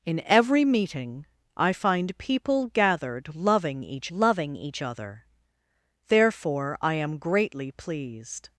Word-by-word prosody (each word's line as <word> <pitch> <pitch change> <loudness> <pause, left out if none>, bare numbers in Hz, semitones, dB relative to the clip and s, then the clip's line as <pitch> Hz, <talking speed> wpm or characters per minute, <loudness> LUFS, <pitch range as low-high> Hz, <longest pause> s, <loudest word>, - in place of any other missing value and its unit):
In 165 -1 -3
every 245 +8 +6
meeting 150 - -2 0.3
I 180 +2 +2
find 185 -1 -1
people 265 0 -1
gathered 155 - 0
loving 165 -7 +1
each 135 +5 -10
loving 175 -8 +1
each 145 +1 -9
other; 110 -4 -10 0.8
therefore 160 -11 +2
I 160 +1 0
am 155 0 -4
greatly 170 -6 -1
pleased. 130 -8 -10
160 Hz, 120 wpm, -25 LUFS, 140-210 Hz, 0.8 s, every